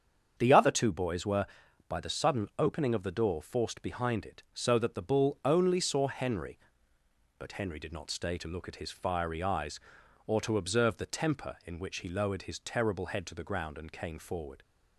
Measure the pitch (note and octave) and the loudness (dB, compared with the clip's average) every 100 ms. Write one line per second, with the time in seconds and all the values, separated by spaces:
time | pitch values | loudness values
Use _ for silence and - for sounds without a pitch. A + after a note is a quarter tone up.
0 | _ _ _ _ A#2+ D#3 F3+ - A#2 F2 | _ _ _ _ 10 10 10 4 0 2
1 | F2+ F2 G#2 G2+ - - - _ _ F2 | -2 -2 0 0 0 -8 -20 _ _ -6
2 | E2 - C#3+ C3 G2+ - D3+ - C#3 A2+ | -4 0 2 2 -4 0 0 2 0 0
3 | F#2+ F2 A2 D#2+ - B2+ A2+ - F#2+ - | -2 0 0 0 -2 -2 -2 -4 -8 -2
4 | B2 A2+ - - - - - A#2+ A2+ - | -2 -2 -4 -18 -18 -4 2 4 4 -4
5 | F2+ C#3 C#3 - C3 E3+ F#3 F3+ - C#3 | 0 4 4 2 2 4 4 2 0 0
6 | C#3 - B2+ G2+ C2 - _ _ _ _ | -2 -2 -2 -2 -4 -12 _ _ _ _
7 | _ _ _ _ - - G2 D#2 E2 E2 | _ _ _ _ -10 -6 -6 -6 -8 -10
8 | - - F2 F2 E2 F2+ - - D#2+ - | -8 -6 -4 -4 -6 -8 -8 -10 -12 -4
9 | F#2 F2 E2+ D#2+ F#2+ E2+ D2+ - - - | -2 0 -2 -2 0 0 -2 -10 -16 -20
10 | - _ - A2 A2 G#2+ F2+ A#2 A#2 - | -20 _ -2 0 2 -2 2 2 2 2
11 | - - D#3+ D3+ - - - F2 F#2+ - | -8 -2 -2 -2 -6 -10 -12 -8 -6 -6
12 | F#2 F#2 G2+ F#2+ - E2 - B2 A2 F#2+ | -6 -2 -2 -2 -6 -10 -4 0 0 0
13 | F2+ G#2+ F2 - E2 G2 D#2 D2+ D#2+ - | -4 -4 -6 -10 -4 -4 -4 -8 -12 -8
14 | F2+ D#2+ - F2 C#2+ C2 _ _ _ | -8 -8 -8 -8 -8 -14 _ _ _